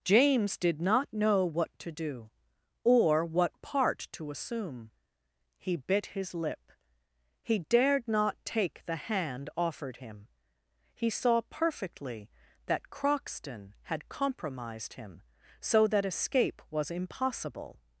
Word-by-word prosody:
James 230 0 +6
did 170 -3 +1
not 220 +10 +3
know 210 -3 +3
what 170 -1 -2
to 170 - -8
do 145 -9 -6 0.5
or 165 -11 +6
what 170 +1 0
part 275 -2 0
to 150 -2 -7
assume; 145 - -6 0.7
he 180 - -2
bit 190 +7 0
his 195 -2 -5
lip; 165 -3 -5 0.7
he 225 -2 +2
dared 240 - +4
not 210 -2 +2
take 210 -7 -1
the 165 - -2
hand 150 - -3
offered 155 -7 -3
him; 110 -5 -14 0.7
he 230 - 0
saw 235 +1 +3
perfectly 165 - -4 0.4
that - - -1
Crockston 210 - -3
had 155 -2 -5
compromised 130 - -4
him, 105 -8 -13 0.4
so 220 0 +5
that 205 -2 +2
escape 245 +7 +1
was 150 -1 -1
impossible. 185 - -4
180 Hz, 125 wpm, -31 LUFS, 150-230 Hz, 0.7 s, James